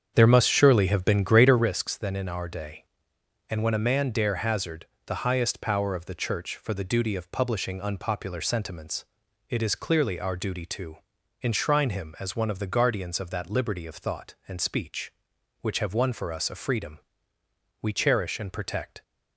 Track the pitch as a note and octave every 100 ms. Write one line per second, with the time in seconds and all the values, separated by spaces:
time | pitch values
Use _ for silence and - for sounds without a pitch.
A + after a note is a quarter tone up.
0 | _ - A#2 B2 - - C#3+ A#2 F#2+ G2
1 | F#2 G2+ F#2+ A2+ B2+ B2 A2+ - - -
2 | G2+ G2 F#2 F2 F2 E2+ D2+ - _ _
3 | _ _ _ _ _ A2 A2+ A2 A2+ C3+
4 | C#3 A2 G#2+ F#2 A2 A2 F2+ D#2+ - _
5 | - F#2+ B2 B2+ A#2+ - - G2+ G2+ F2+
6 | E2+ F2+ - F#2+ - - - G2+ F#2 A#2+
7 | A2 F#2+ - - B2 G#2+ - F#2 G2+ G2+
8 | - G#2 G2 F2 - A2+ - E2+ D#2 -
9 | - _ _ _ _ A#2+ A2 - - E3
10 | A#2+ E2+ F#2+ F2+ G2 F2 E2 - E2+ D#2+
11 | _ _ _ _ B2 A2 - D3 C3+ F#2+
12 | D#2 - F#2+ - A2 F#2+ G2 A#2+ B2 G#2+
13 | F2+ E2+ F2 F#2 F2 A2 A#2 F2+ E2 -
14 | A2 E2+ - - - F2+ - A#2+ D#2+ -
15 | - _ _ _ _ _ A2+ - G2+ G#2+
16 | C3 A#2+ F2+ D#2+ - - - A#2 D#2+ D2+
17 | _ _ _ _ _ _ _ _ A2 -
18 | D3 A#2+ F2 - G2 - - F#2+ - -
19 | _ _ _